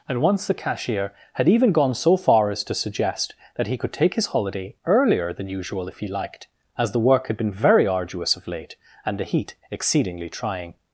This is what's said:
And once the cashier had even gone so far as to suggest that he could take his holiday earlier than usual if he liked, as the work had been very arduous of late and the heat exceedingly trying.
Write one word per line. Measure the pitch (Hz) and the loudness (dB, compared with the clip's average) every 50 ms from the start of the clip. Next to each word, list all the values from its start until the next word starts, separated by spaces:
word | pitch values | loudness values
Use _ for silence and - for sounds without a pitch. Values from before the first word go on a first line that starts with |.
| _ - | _ -4
And | 131 120 | -2 0
once | 135 180 208 185 - | 2 2 2 0 0
the | - 190 | -2 -4
cashier | - - 143 123 - - - 110 98 98 101 _ _ - _ _ | -2 -2 -6 -4 -4 -2 -2 -2 -2 -2 -4 _ _ -20 _ _
had | - 127 | 2 4
even | 147 214 226 254 226 | 4 6 6 6 4
gone | 160 160 139 131 123 | 6 4 4 2 0
so | - - 165 190 | 2 4 4 4
far | 185 - - 120 110 107 104 | 4 6 4 6 6 4 2
as | 101 - - | -2 -4 -4
to | - 113 | -4 -4
suggest | - - 107 104 - 110 98 - - - - - _ - - _ | -4 -4 -6 -2 -2 -2 -2 -2 -4 -8 -8 -10 _ -20 -14 _
that | - 117 | -4 -2
he | 101 127 | -2 -2
could | 123 - 120 | -4 -4 -6
take | - - 156 185 - | 0 0 0 2 2
his | 233 202 | 0 -4
holiday | - - 123 101 98 95 98 92 101 - _ _ | -2 -2 -2 -2 -2 -4 -6 -8 -8 -12 _ _
earlier | 160 190 247 277 247 147 92 87 87 87 | 2 2 4 4 4 2 2 0 -2 -4
than | - 98 | -6 -6
usual | 98 95 95 92 - 107 95 90 | -6 -6 -6 -6 -6 -6 -6 -6
if | 92 - - | -6 -8 -8
he | 104 | -8
liked, | 95 95 98 90 85 - _ - _ _ _ _ _ _ | -6 -4 -6 -6 -6 -10 _ -20 _ _ _ _ _ _
as | - 120 107 | -4 -4 0
the | - 120 | 0 2
work | 110 131 135 127 131 | 4 4 4 4 2
had | - 113 | -4 -4
been | - 110 104 | -2 -2 -4
very | 95 95 110 165 226 208 127 | -2 2 2 4 4 4 4
arduous | 98 92 92 90 85 - 87 85 - - | 2 0 -2 -2 -4 -6 -6 -4 -4 -4
of | - _ | -4 _
late | - 87 82 80 _ - _ _ _ _ _ _ | -8 -8 -8 -10 _ -20 _ _ _ _ _ _
and | 113 104 | -6 -4
the | 95 95 | -4 -4
heat | - - 147 104 - - _ _ _ | -2 -2 -2 -2 -4 -14 _ _ _
exceedingly | 104 - - - - 151 123 92 87 85 85 82 | -10 -6 -4 0 0 0 0 0 -4 -6 -8 -10
trying. | - - - 110 98 90 87 87 - _ _ _ | -8 -6 -6 -6 -6 -6 -8 -12 -16 _ _ _